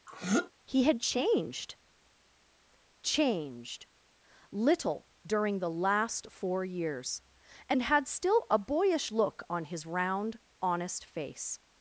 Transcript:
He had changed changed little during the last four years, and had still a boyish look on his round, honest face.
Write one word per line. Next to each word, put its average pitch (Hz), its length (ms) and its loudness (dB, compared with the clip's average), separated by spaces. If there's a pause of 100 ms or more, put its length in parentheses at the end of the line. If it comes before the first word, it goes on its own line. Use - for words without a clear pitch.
(680)
He 262 160 2
had 247 180 4
changed 254 760 0 (1300)
changed 151 840 0 (640)
little 208 560 0 (180)
during 208 360 0
the 170 100 0
last 196 580 0
four 185 360 -2
years, 165 580 -4 (460)
and 262 140 2
had 294 260 2
still 415 420 2
a 220 80 4
boyish 311 540 2
look 214 360 0
on 170 180 -4
his 160 200 -8
round, 190 540 -2 (200)
honest 175 440 -2
face. - 560 -8 (200)